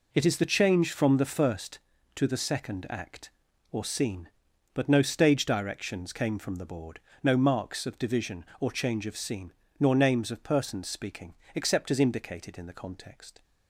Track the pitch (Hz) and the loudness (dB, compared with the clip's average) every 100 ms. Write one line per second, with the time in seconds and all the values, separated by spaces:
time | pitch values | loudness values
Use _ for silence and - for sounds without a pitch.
0 | _ - 160 160 - - 202 180 165 - | _ 2 2 2 0 4 6 6 2 4
1 | 143 135 135 - 139 95 - - _ _ | 4 6 2 2 2 0 -10 -16 _ _
2 | _ - 135 131 - 139 - 95 - 98 | _ -2 0 0 -2 -4 -4 -8 -8 -10
3 | 87 - - _ _ _ _ 110 101 - | -10 -16 -20 _ _ _ _ -8 -6 -2
4 | 131 92 85 _ _ _ _ - 127 143 | -2 -4 -12 _ _ _ _ -6 4 4
5 | 139 - 160 143 - 110 101 - - 101 | 4 4 4 4 0 -2 -4 -8 -8 -8
6 | 90 - 117 104 - 90 87 87 80 - | -10 -4 -4 -4 -6 -8 -8 -12 -12 -16
7 | _ _ 139 131 139 123 95 - 131 - | _ _ 2 4 4 2 -4 -8 -8 -6
8 | 117 120 - 90 - - 127 - 127 113 | -2 -2 -2 -10 -14 -6 -4 -2 -2 -2
9 | 104 - - 104 92 _ _ _ 139 131 | -4 -8 -8 -8 -10 _ _ _ 4 6
10 | 135 123 107 117 - 147 131 98 90 - | 4 4 -2 -8 -2 -2 -2 -8 -10 -10
11 | 104 - - - - 165 - 170 - 131 | -10 -12 -18 -20 -12 -6 0 0 0 2
12 | 135 117 - 87 - - 85 - 92 92 | 2 0 -8 -12 -12 -14 -14 -12 -12 -12
13 | - - - _ _ _ | -16 -20 -20 _ _ _